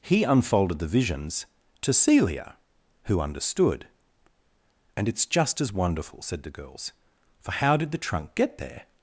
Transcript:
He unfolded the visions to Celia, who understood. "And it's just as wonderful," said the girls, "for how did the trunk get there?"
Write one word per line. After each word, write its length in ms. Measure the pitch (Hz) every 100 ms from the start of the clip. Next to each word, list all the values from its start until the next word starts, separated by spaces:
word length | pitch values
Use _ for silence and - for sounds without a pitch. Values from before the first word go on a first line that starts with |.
He 220 | - 202
unfolded 560 | 143 135 - 104 95 78
the 80 | 80
visions 580 | 113 117 71 76 - - _ _ _
to 120 | -
Celia, 640 | 131 - 294 113 69 - - _ _ _ _
who 180 | - 92
understood. 680 | 73 71 - - 160 65 - _ _ _ _ _ _ _ _ _ _
"And 120 | - 107
it's 180 | -
just 360 | - 170 151 -
as 100 | 131
wonderful," 520 | 98 90 80 - -
said 220 | - 76
the 80 | 76
girls, 420 | 73 67 67 - _ _ _ _ _
"for 120 | -
how 260 | - 143 147
did 140 | 156
the 60 | 160
trunk 380 | - 80 73
get 220 | - 247 -
there?" 280 | 65 58 - _